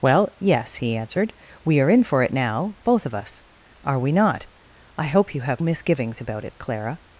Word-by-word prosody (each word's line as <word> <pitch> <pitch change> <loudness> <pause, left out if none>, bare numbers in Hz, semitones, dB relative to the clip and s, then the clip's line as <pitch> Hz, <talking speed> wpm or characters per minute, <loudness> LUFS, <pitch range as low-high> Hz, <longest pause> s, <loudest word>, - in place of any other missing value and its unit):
"Well, 175 +10 +5
yes," 195 -4 +2
he 115 -2 -2
answered. 180 - -1 0.3
"We 155 -2 +4
are 135 - +4
in 245 +2 +7
for 135 - +2
it - - -1
now, 130 - -1
both 240 -2 +3
of - - -6
us; 105 0 -3 0.4
are 140 -1 0
we 130 +2 0
not? 210 +6 +3 0.5
I 155 - -2
hope 195 +6 +2
you 145 - -4
have 125 +3 -2
misgivings 155 -8 0
about 110 -3 -7
it, - - -12
Clara." 115 +9 -6
140 Hz, 200 wpm, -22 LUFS, 120-190 Hz, 0.5 s, in